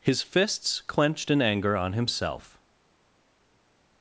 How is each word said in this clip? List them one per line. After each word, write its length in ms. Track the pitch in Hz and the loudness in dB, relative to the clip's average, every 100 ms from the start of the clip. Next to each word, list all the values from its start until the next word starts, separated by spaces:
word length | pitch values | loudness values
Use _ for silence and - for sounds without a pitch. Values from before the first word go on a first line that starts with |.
His 220 | - 127 | 0 0
fists 580 | - 180 208 - - - | 0 0 2 0 -4 -6
clenched 480 | - - 151 156 - | -4 0 0 0 0
in 120 | 147 | 2
anger 360 | 117 101 101 101 | 4 2 0 0
on 160 | 92 | 0
himself. 640 | 104 117 - 85 60 - _ _ _ _ _ _ _ _ _ _ _ _ _ _ _ | -2 -2 -2 -6 -6 -14 _ _ _ _ _ _ _ _ _ _ _ _ _ _ _